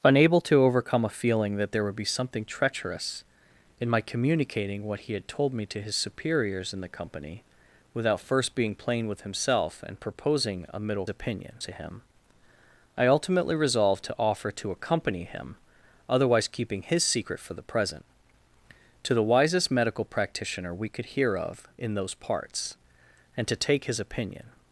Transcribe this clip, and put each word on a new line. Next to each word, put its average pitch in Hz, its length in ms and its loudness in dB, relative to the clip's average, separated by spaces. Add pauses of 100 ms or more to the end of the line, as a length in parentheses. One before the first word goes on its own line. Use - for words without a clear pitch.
Unable 156 380 8
to 139 220 6
overcome 123 420 4
a 104 40 0
feeling 110 480 2
that 101 140 -2
there 107 120 0
would 101 120 -2
be 107 100 -6
something 123 380 -4
treacherous - 800 -4 (560)
in 123 80 -2
my 117 140 2
communicating 117 880 -2
what 104 140 -6
he - 120 -8
had 101 140 -6
told 139 260 -2
me 107 140 -4
to 104 140 -8
his 104 140 -6
superiors 101 800 -2
in 98 80 -8
the 92 80 -8
Company, 80 540 -12 (520)
without 113 280 2
first - 340 0
being 110 200 0
plain 117 320 -2
with 104 140 -6
himself 98 640 0
and - 140 -12
proposing 107 720 -2
a 98 80 -8
middle 104 280 -2
opinion - 540 -6
to 90 100 -10
him, 82 300 -12 (920)
I 123 120 4
ultimately 165 480 2
resolved 117 500 2
to - 140 -8
offer 107 320 0
to - 200 -8
accompany 95 540 -2
him - 300 -12 (560)
(otherwise 123 360 4
keeping 110 360 -6
his - 200 0
secret - 380 -2
for - 140 -12
the - 140 -14
present) 90 360 -2 (1000)
to 131 100 2
the 113 80 6
wisest 143 480 4
medical 113 340 2
practitioner 95 680 -4
we 104 160 -6
could - 160 -10
hear 113 320 0
of 82 240 -8 (160)
in 110 160 -4
those 95 180 -4
parts, - 640 -6 (580)
and 117 120 -2
to 117 100 0
take - 280 0
his 113 140 -4
opinion. 101 460 -8 (260)